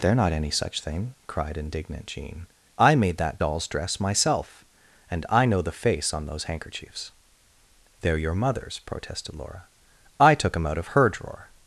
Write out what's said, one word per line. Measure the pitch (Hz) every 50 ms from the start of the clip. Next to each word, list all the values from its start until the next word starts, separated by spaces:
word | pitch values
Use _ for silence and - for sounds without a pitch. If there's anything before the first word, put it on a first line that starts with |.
"They're | - 90 113
not | 131 104 87 80
any | 78 76 73
such | - - - - - -
thing!" | - 76 78 85 104 123 - _ _
cried | - - 82 76 76 78
indignant | 80 76 76 76 80 78 - 76 73 -
Jean. | - - - 69 - - 82 85 - _ _ _ _ _
"I | - 113 135 156
made | 139 104 90 82
that | - 82 73 -
doll's | - 87 76 76 82 -
dress | - - 76 82 - - -
myself, | 101 98 104 - - 160 139 87 73 - - - - _ _ _ _ _ _ _ _ -
and | 87 85 - -
I | 107 120 131
know | 123 104 92
the | 82 85
face | - - - 120 92 76 - - -
on | 76 76
those | 73 76 76 -
handkerchiefs." | - 82 78 - - - - - - - - - - _ _ _ _ _ _ _ _ _ _ _ _ _ _ _ _ _ _
"They're | - 87 80
your | 80 78 80 82
mother's," | 92 117 139 123 - - - - -
protested | _ - - - - - - - - - -
Laura. | 76 - - - 90 - _ _ _ _ _ _ _ _ - _ -
"I | 139 156 151
took | - - 92 -
'em | 85 82 76
out | 76 85
of | - -
her | - 139 127 107
drawer." | - - - - - - - - - _ _